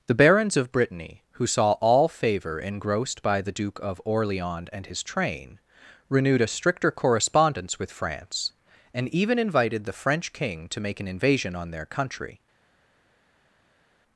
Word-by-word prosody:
The 125 - +2
barons 185 - +7
of 130 -3 0
Brittany, 90 - -2
who 125 - -2
saw 110 -3 +4
all 125 +9 +5
favor 90 - -2
engrossed 105 +6 -3
by 100 -2 +1
the 100 +1 -6
duke 100 +1 -6
of 100 -3 -7
Orleans 95 -6 -3
and 100 -2 -11
his 85 -2 -5
train, 65 -1 -4 0.5
renewed 135 -1 +4
a 115 - +4
stricter 175 +7 +1
correspondence 130 - +2
with - - -7
France, - - -4 0.4
and 125 +1 -3
even 210 - +2
invited 115 - +1
the - - -7
French 145 +6 -1
king 95 - -6
to 120 - -6
make 100 -1 -6
an 100 - -7
invasion 100 +1 +1
on 85 -1 -9
their 80 -2 -9
country. 135 - -7
110 Hz, 155 wpm, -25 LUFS, 95-135 Hz, 0.5 s, barons